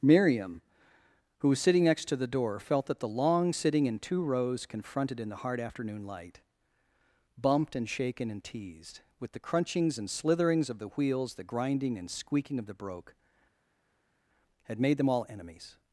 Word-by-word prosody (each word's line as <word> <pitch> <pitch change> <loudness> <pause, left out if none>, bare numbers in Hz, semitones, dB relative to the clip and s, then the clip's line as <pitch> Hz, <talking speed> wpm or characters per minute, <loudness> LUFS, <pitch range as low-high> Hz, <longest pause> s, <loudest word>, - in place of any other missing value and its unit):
Miriam 125 - +6 0.8
who 140 - +4
was 135 -2 +4
sitting 180 +2 +6
next 160 0 +3
to 145 - 0
the 130 -2 -3
door 120 -5 -2
felt 135 +7 0
that - - -4
the 125 - -3
long 165 +10 +3
sitting 150 -3 +2
in 110 -3 -3
two 180 - -2
rows 125 -4 -1
confronted 130 +3 -5
in 110 - -6
the 100 - -10
hard 125 +1 -4
afternoon 110 -3 -8
light, 90 -3 -13 1.0
bumped 145 +1 +2
and 120 -3 -3
shaken 125 +1 -3
and 100 -2 -10
teased 90 -8 -13 0.2
with - - -10
the - - -10
crunchings 170 -4 0
and 100 -3 -7
slitherings 165 - +2
of 115 - -8
the 105 -1 -9
wheels 130 0 -1
the - - -12
grinding 125 +2 -2
and 90 -1 -12
squeaking 145 -2 -3
of 115 - -7
the 105 -1 -13
broke, 95 -3 -12 1.5
had 110 +1 -8
made 140 +2 +4
them 140 -2 +3
all 120 -3 +1
enemies. 85 -5 -16
125 Hz, 175 wpm, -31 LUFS, 105-145 Hz, 1.5 s, Miriam